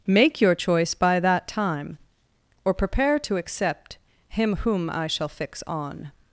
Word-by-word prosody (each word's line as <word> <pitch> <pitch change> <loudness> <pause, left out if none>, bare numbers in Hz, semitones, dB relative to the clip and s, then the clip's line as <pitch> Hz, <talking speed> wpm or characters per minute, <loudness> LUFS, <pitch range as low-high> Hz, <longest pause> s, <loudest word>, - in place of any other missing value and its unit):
Make 240 +11 +5
your 185 -5 +6
choice 170 -1 +1
by 180 0 +3
that 185 0 +2
time, 160 -8 -4 0.7
or 190 - +3
prepare 270 +11 +1
to 220 -8 -3
accept 175 -2 -4 0.3
him 215 -3 0
whom 190 -7 -1
I 160 -1 -3
shall 155 -1 -1
fix 150 0 -8
on." 150 -2 -8
180 Hz, 150 wpm, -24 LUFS, 165-210 Hz, 0.7 s, your